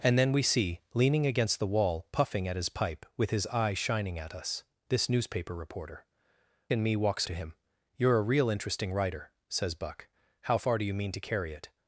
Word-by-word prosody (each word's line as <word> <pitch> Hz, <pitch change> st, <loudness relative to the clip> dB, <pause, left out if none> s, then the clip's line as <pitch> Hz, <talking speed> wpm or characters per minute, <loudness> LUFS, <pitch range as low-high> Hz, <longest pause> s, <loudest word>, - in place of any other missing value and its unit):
And 125 Hz, 0 st, +6 dB
then 130 Hz, +1 st, +6 dB
we 140 Hz, +1 st, +4 dB
see 105 Hz, -9 st, +3 dB
leaning 140 Hz, +5 st, +4 dB
against 120 Hz, -5 st, +2 dB
the 105 Hz, -, 0 dB
wall, 95 Hz, -5 st, +1 dB
puffing 105 Hz, -10 st, 0 dB
at 90 Hz, -, -3 dB
his 90 Hz, -2 st, 0 dB
pipe, -, -, -4 dB
with -, -, +1 dB
his 110 Hz, -3 st, +1 dB
eye 115 Hz, -4 st, +1 dB
shining 100 Hz, -3 st, -1 dB
at 80 Hz, 0 st, -9 dB
us, -, -, -4 dB, 0.3 s
this 125 Hz, -2 st, +3 dB
newspaper 115 Hz, -8 st, -1 dB
reporter. 80 Hz, -2 st, -11 dB, 0.7 s
And 115 Hz, -3 st, +2 dB
me 110 Hz, 0 st, +2 dB
walks 105 Hz, -1 st, +1 dB
to 90 Hz, -, -2 dB
him. 80 Hz, -2 st, -8 dB, 0.4 s
"You're 125 Hz, -2 st, +5 dB
a 110 Hz, +4 st, +1 dB
real 135 Hz, -5 st, +4 dB
interesting 105 Hz, -1 st, -2 dB
writer," 95 Hz, -2 st, -2 dB, 0.2 s
says 85 Hz, -, -1 dB
Buck. -, -, -10 dB, 0.3 s
"How -, -, +2 dB
far 120 Hz, -2 st, +1 dB
do 105 Hz, -, -2 dB
you 100 Hz, -, -2 dB
mean 100 Hz, -1 st, -3 dB
to 95 Hz, -, -6 dB
carry 90 Hz, -3 st, -3 dB
it? 75 Hz, -, -13 dB
105 Hz, 205 wpm, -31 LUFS, 90-120 Hz, 0.7 s, And